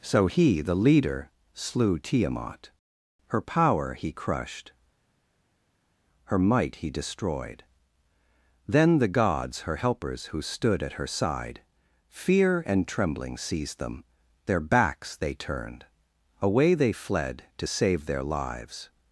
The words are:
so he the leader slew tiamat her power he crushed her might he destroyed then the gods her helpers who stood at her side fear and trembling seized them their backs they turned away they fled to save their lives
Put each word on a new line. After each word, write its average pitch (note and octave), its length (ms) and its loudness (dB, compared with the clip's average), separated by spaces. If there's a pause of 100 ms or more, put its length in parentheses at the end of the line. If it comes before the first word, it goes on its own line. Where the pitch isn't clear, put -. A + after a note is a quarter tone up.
so G2+ 260 4
he G#2+ 360 4
the F2 140 0
leader G#2 540 4 (240)
slew G2+ 460 0
tiamat C#2 720 -4 (580)
her A2+ 140 -2
power F2+ 520 0
he D#2 180 -6
crushed - 600 -6 (1500)
her G2 140 0
might F#2+ 360 2
he E2 140 -6
destroyed C#2+ 720 -6 (1040)
then D#3+ 300 6
the A#2+ 100 4
gods F2 540 0
her D#2+ 140 -4
helpers D2 520 -4
who D#2 140 -6
stood F#2+ 400 -2
at C#2 120 -6
her C#2 140 -6
side B1+ 540 -6 (480)
fear F#3 560 2
and F#2+ 220 2
trembling C2 500 -2
seized - 420 -6
them B1 240 -8 (420)
their F#2 140 2
backs E2 560 0
they D2 180 -4
turned A#1+ 520 -10 (560)
away B2+ 320 4
they C3+ 180 2
fled D2 520 -4 (140)
to E2 100 -4
save F2+ 400 2
their C#2 160 -4
lives C2 680 -6 (220)